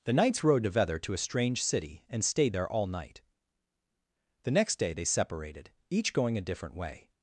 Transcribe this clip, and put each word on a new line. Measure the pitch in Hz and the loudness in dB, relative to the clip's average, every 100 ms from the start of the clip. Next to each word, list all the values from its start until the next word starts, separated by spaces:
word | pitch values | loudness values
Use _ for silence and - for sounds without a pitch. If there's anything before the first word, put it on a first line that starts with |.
The | - | 2
knights | 127 240 226 | 4 4 4
rode | 156 135 | 4 4
together | 107 104 87 80 | 4 2 2 0
to | - | -4
a | 92 | -4
strange | - 127 123 123 | -2 0 0 0
city | - 131 160 - _ | -2 -2 -4 -16 _
and | 120 | -2
stayed | - - 135 | 0 2 2
there | 95 90 | 2 -2
all | 113 98 | -2 -2
night. | 90 71 - _ _ _ _ _ _ _ _ _ _ _ _ | -4 -8 -18 _ _ _ _ _ _ _ _ _ _ _ _
The | - | 0
next | 156 220 - | 2 2 0
day | 95 | -2
they | 82 | -2
separated, | 85 - 95 80 76 76 - _ _ | -2 0 -2 -4 -8 -12 -18 _ _
each | 196 220 | -2 0
going | - 120 113 | 0 0 -2
a | |
different | 90 90 82 | -4 -6 -8
way. | 87 82 65 _ _ | -8 -8 -10 _ _